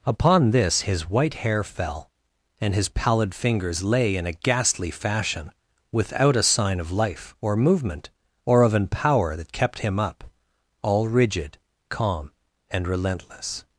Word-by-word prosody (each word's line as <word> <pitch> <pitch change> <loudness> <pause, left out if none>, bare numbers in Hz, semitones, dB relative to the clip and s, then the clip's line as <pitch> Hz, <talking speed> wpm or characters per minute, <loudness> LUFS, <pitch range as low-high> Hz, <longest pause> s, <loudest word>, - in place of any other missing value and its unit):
Upon 155 +1 +5
this 125 0 +4
his 85 -4 -3
white 125 +10 +1
hair 110 -3 -1
fell, - - -8 0.5
and 105 -2 -1
his 100 -1 0
pallid 110 0 0
fingers 95 -7 -1
lay 110 -1 +2
in 90 -2 -4
a 85 - -4
ghastly 85 - +1
fashion - - -3 0.4
without 120 +5 +2
a 115 - +2
sign 95 -3 +4
of 85 0 -8
life 100 -5 -3
or 105 -1 -1
movement 165 - +1 0.4
or 120 0 +6
of 115 -2 +4
an 105 -3 +1
power 115 - +1
that 85 0 -12
kept 125 -2 -2
him 105 -3 -2
up; 105 -5 -4 0.6
all 105 +2 +1
rigid, 105 - +1 0.3
calm, 90 -10 -3 0.4
and 90 -1 -3
relentless. 95 -2 -5
105 Hz, 150 wpm, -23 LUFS, 90-120 Hz, 0.6 s, or